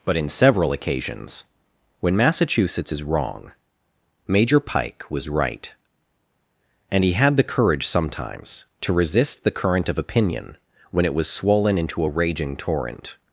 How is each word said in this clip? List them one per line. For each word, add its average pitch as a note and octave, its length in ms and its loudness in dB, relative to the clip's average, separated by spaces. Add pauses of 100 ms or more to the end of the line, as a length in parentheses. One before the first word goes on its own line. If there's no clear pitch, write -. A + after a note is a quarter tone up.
But F2 140 0
in D2+ 120 -2
several G2+ 420 4
occasions, C2 720 -6 (560)
when F2+ 160 2
Massachusetts A2 800 0
is D2 120 -4
wrong, B1+ 480 -4 (760)
Major A#2 320 4
Pike - 500 -4
was C#2+ 200 -6
right; C2+ 440 -2 (1160)
and G2 120 2
he F#2 100 2
had C#3 220 2
the C3+ 80 4
courage F2 440 0
sometimes - 800 -2 (160)
to - 120 0
resist F2 500 2
the G#2 80 2
current F2+ 380 0
of D#2 100 -2
opinion D#2 580 -2 (340)
when F2 140 2
it D#2 80 0
was E2 160 0
swollen G2+ 520 2
into E2 260 -2
a D#2+ 60 0
raging D#2 480 -2
torrent. C2 600 -6 (160)